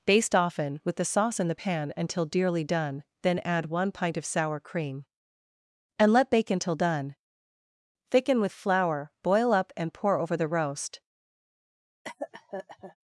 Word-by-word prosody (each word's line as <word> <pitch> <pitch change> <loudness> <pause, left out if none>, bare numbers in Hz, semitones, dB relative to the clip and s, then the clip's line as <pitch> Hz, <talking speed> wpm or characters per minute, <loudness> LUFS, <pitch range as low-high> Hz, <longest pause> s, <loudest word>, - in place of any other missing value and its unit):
Baste 215 +2 +5
often 160 -6 +1
with 175 - -3
the 180 - -2
sauce 210 +6 +1
in 185 - +1
the 165 - -1
pan 160 -4 -4
until 170 0 -2
dearly 175 +1 0
done; 150 -3 -3 0.2
then 180 -1 +2
add 170 -1 -1
one 175 +4 -1
pint 175 -4 -3
of 165 -3 -5
sour 155 -4 -1
cream 145 -4 -7 1.0
and 215 0 +8
let 260 +2 +5
bake 230 -1 +3
until 180 -4 -1
done. 150 -5 -1 1.0
Thicken 255 0 +4
with 195 -4 0
flour; 170 -7 0
boil 215 +7 +3
up 190 -2 +2
and 165 -1 -5
pour 200 -3 +1
over 170 0 -2
the 165 -1 0
roast. 150 -3 -3
175 Hz, 150 wpm, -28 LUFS, 160-195 Hz, 1.0 s, and